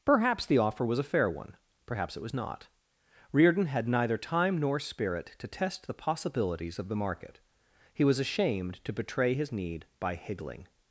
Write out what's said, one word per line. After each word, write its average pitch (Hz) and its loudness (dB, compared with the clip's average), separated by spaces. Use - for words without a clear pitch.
Perhaps 240 4
the 143 6
offer 107 2
was 117 2
a 139 -2
fair 131 4
one; 71 -8
perhaps 101 -4
it - -8
was 117 -6
not. - -6
Reardon 170 6
had 127 0
neither 120 2
time 175 0
nor 143 0
spirit 92 -4
to - -10
test - -6
the - -8
possibilities 90 -2
of 95 -6
the 107 -2
market; 101 -4
he 151 2
was 135 6
ashamed 107 -2
to - -4
betray 123 0
his 143 -2
need 87 -4
by 90 -2
higgling. 82 -10